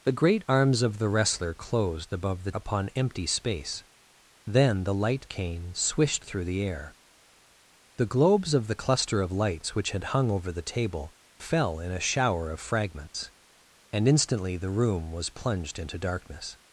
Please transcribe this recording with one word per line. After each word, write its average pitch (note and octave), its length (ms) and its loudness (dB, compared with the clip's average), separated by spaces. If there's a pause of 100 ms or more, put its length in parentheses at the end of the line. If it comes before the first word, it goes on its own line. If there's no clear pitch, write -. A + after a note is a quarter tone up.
The C3 200 2
great F#3+ 240 4
arms C3+ 340 6
of A2 160 2
the G#2+ 120 2
wrestler G2+ 440 2
closed F2 580 -2
above F#2 320 -2
the G2 120 -2
upon G2 400 -2
empty B2 320 -2
space; - 560 -4 (640)
then G#2+ 360 4
the G2 120 0
light A2 320 -2
cane F2 480 -6
swished - 480 0
through F2+ 220 -4
the F#2 180 0
air; D#2 320 -6 (1000)
the A#2 100 2
globes D#3+ 480 4
of A#2 100 2
the G#2+ 160 -4
cluster A#2+ 400 2
of F#2 100 0
lights F#2+ 440 0
which G#2 160 0
had F#2 140 -4
hung C3 260 2
over F#2 200 -2
the F2 160 -6
table F2 460 -4 (240)
fell G#2+ 400 0
in F2 140 -6
a F2+ 160 -4
shower F#2 420 0
of D#2+ 100 -6
fragments, F#2+ 720 -4 (600)
and G#2+ 160 4
instantly G#2 500 2
the F#2+ 160 -4
room G2 380 0
was E2+ 180 -6
plunged F#2 480 -4
into E2+ 220 -8
darkness. - 580 -6 (140)